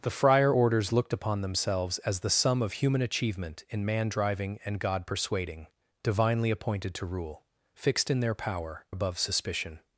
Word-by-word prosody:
The - - 0
friar 140 0 +6
orders 115 -6 +3
looked 120 +1 +2
upon 105 -2 -2
themselves 95 -1 -1
as 100 -4 -3
the - - -3
sum 125 -3 +5
of 100 - -3
human 135 -2 +1
achievement 95 -8 -3
in 105 -4 -4
man 110 +1 0
driving 100 -1 -2
and 100 -1 -4
God 95 -1 -2
persuading, 90 -4 -3 0.4
divinely 115 +1 +2
appointed 100 -4 -3
to 95 - -6
rule, 85 -5 -8 0.3
fixed - - +1
in 135 -4 +1
their 115 -2 0
power, 85 -7 -6
above 95 -2 -4
suspicion. 80 0 -1
100 Hz, 170 wpm, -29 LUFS, 95-115 Hz, 0.4 s, friar